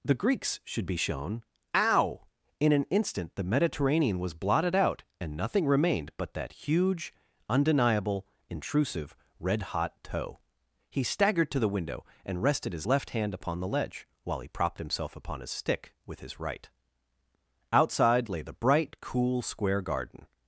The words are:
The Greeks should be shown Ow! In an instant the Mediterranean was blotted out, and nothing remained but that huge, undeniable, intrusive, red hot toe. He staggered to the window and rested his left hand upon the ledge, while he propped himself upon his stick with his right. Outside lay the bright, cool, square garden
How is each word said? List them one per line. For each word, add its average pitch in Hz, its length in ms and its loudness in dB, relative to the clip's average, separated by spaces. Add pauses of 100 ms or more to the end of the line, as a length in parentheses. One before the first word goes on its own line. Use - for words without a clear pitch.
The 135 120 2
Greeks - 480 -2
should 98 240 -4
be 87 100 -2
shown 85 460 -4 (320)
Ow! 180 500 2 (340)
In 151 120 6
an 143 140 4
instant 131 500 -2
the 98 80 -4
Mediterranean 135 720 2
was 90 160 -2
blotted 120 400 0
out, 165 300 0 (160)
and 76 180 -4
nothing 139 300 0
remained 139 500 2
but 87 160 -4
that 64 200 -6
huge, 175 600 0 (340)
undeniable, 117 800 2 (240)
intrusive, - 680 -2 (240)
red 95 220 0
hot 85 420 -4
toe. 73 360 -6 (500)
He 135 140 -2
staggered 180 480 0
to 139 80 0
the 113 100 2
window 82 340 -4 (220)
and 90 180 -2
rested 127 300 0
his 80 140 -4
left 131 240 0
hand 107 260 -2
upon 87 240 -4
the 92 80 -2
ledge, 120 400 -4 (160)
while 78 160 -4
he 64 80 -10
propped - 320 -2
himself 78 380 -6
upon 71 240 -8
his 62 100 -10
stick - 420 -4 (140)
with 80 140 -10
his - 180 -14
right. 76 300 -8 (1040)
Outside 123 560 4
lay 87 120 -2
the 76 120 -10
bright, 143 480 2
cool, 123 400 0
square 98 400 0
garden 71 480 -6 (200)